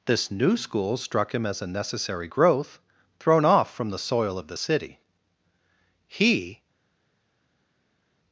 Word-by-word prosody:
This -, -, +1 dB
new 190 Hz, -, +2 dB
school 110 Hz, -, -3 dB
struck 120 Hz, -3 st, -3 dB
him 115 Hz, -2 st, -2 dB
as 100 Hz, -1 st, -5 dB
a 105 Hz, -, -7 dB
necessary 95 Hz, -1 st, -5 dB
growth 85 Hz, -, +2 dB, 0.4 s
thrown 160 Hz, -1 st, +4 dB
off 155 Hz, -, +5 dB
from 120 Hz, -3 st, -5 dB
the 95 Hz, -2 st, -6 dB
soil 105 Hz, -5 st, -2 dB
of 95 Hz, -, -9 dB
the -, -, -12 dB
city. -, -, -3 dB, 1.1 s
He 205 Hz, -, +1 dB
105 Hz, 130 wpm, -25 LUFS, 95-130 Hz, 1.1 s, off